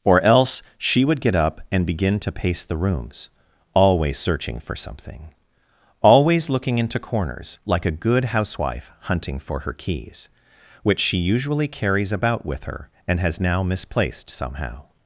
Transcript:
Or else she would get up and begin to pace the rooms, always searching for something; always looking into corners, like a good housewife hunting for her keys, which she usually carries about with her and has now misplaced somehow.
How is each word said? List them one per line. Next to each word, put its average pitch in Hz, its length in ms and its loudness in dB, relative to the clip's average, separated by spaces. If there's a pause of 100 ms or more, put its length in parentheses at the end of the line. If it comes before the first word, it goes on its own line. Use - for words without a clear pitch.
Or 92 180 6
else 123 420 4 (140)
she - 280 2
would 151 160 0
get 110 140 2
up 80 260 0 (100)
and 92 140 2
begin 95 360 0
to - 100 -4
pace - 320 -2
the 82 140 -6
rooms, 82 520 -4 (440)
always 90 440 4
searching 71 420 -4
for - 160 -8
something; - 540 -12 (720)
always 147 480 6
looking 127 280 0
into 117 220 -2
corners, - 680 -4
like 87 200 0
a 87 60 2
good 117 340 0
housewife 85 680 -4 (100)
hunting 82 380 -4
for 69 200 -6
her 71 140 -6
keys, - 560 -8 (540)
which 98 160 2
she - 180 0
usually 131 500 0
carries 101 440 -2
about 110 340 -2
with - 180 -6
her - 260 -10 (180)
and 87 120 0
has 85 200 0
now 90 220 0
misplaced 92 680 -2
somehow. 67 520 -8 (240)